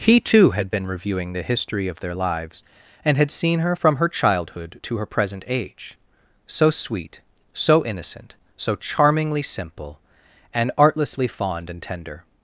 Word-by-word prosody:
He, 235 +1 +7
too, 220 -4 +7
had 95 -2 -4
been 100 -3 -3
reviewing 95 -1 -5
the 90 - -5
history 105 -5 -2
of 85 -3 -8
their 90 -2 -7
lives 85 -3 -4 0.4
and 150 -2 +3
had 150 0 +3
seen 165 +2 +3
her 175 +2 0
from 155 -4 +3
her 170 +5 +1
childhood 85 - -2
to 120 - -5
her 110 - -5
present 100 -2 -3
age, 125 -5 -6 0.5
so 155 -1 +5
sweet, 105 - -1 0.3
so 155 0 +4
innocent, 95 -8 -6 0.2
so - - -2
charmingly 150 0 +1
simple, 80 - -4 0.5
and 120 +1 -1
artlessly 145 -4 +3
fond 85 -5 -6
and 85 0 -11
tender. 85 -2 -10
105 Hz, 160 wpm, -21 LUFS, 90-150 Hz, 0.5 s, He